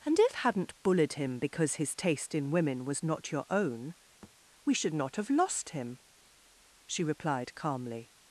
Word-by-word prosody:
"And 310 +1 +3
if 465 +3 +7
hadn't 210 -8 0
bullied 175 -7 +4
him 135 -4 -3
because 145 +2 +1
his 150 -4 -1
taste 165 -3 0
in 145 -1 -1
women 145 -7 +2
was 140 0 -2
not 160 -1 -2
your 140 -3 -2
own, 160 - -1 0.7
we 285 -3 +4
should 175 - +1
not 135 -3 -2
have 210 +2 -3
lost 350 +7 +3
him," 125 -5 -8 0.9
she 180 - -1
replied 150 -5 -2
calmly. 125 -6 -5
155 Hz, 165 wpm, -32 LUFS, 135-185 Hz, 0.9 s, if